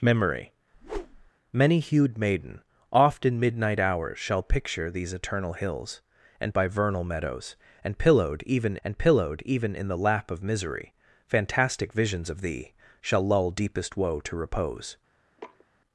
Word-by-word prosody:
Memory, 115 -5 +2 1.0
many 145 +7 +6
hued 145 -6 +3
maiden, 100 -7 -2 0.3
Oft 145 -1 +6
in 125 -2 +3
midnight 115 -3 +1
hours 90 -4 0
Shall - - -1
picture 80 +1 -3
these 90 0 -6
eternal 95 -1 -5
hills, 95 +2 -6 0.4
And 105 - -4
by 95 -1 +3
Vernal 100 -2 0
meadows; 80 -2 -6 0.3
And - - -6
pillowed 75 +2 +5
even 115 -6 0
And 100 0 -7
pillowed 165 -1 +4
even 115 -7 -1
in 100 - -6
the 90 -2 -3
lap 105 -1 +1
of 85 - -8
misery 100 -4 -4 0.3
Fantastic 130 +4 +1
visions 105 -7 -1
of 95 - -8
thee 80 -9 -7 0.3
Shall 95 - +1
lull 95 -4 +2
deepest 105 +2 -4
woe - - -1
to - - -7
repose. 80 -2 -5
100 Hz, 145 wpm, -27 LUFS, 90-115 Hz, 1.0 s, many